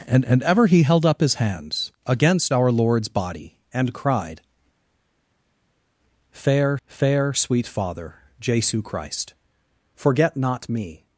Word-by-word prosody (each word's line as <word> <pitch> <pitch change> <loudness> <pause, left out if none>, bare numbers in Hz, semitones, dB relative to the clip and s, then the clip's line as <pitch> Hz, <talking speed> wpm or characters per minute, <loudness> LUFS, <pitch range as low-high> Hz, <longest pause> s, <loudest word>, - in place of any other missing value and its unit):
And 130 +1 +3
and 125 +1 +2
ever 180 +8 +5
he 180 -4 +6
held 165 +2 +4
up 155 -2 +2
his 145 -6 +3
hands 95 - -4
against 150 +4 +2
Our 125 -1 +3
Lord's 115 -1 +1
body, 85 -6 -7
and 125 -1 -1
cried: 105 - -3 1.9
Fair 140 - 0
Fair, 140 0 0
sweet 120 -3 0
Father, 85 -5 -7 0.2
Jesu 115 -1 0
Christ, - - -8 0.6
forget 145 +2 +1
not 125 -2 -3
me. 105 -9 -7
125 Hz, 125 wpm, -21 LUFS, 110-140 Hz, 1.9 s, he